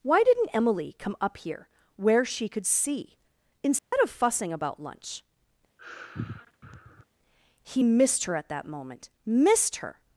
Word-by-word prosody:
Why 330 - +5
didn't 485 -3 +3
Emily 220 -8 -1
come 200 0 -8
up 195 - -3
here 160 -2 -11 0.3
where 220 +5 +3
she 225 -3 -5
could 215 -3 -8
see, 285 +8 0 0.5
instead 285 - -1
of - - +2
fussing 240 -7 -1
about 150 -2 -7
lunch. 145 - -12 2.4
He 260 - -2
missed 255 +2 +4
her 180 - -4
at 150 -1 -7
that 145 -2 -8
moment, 135 -5 -14 0.2
missed 290 - +4
her! - - -12
225 Hz, 135 wpm, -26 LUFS, 165-270 Hz, 2.4 s, Why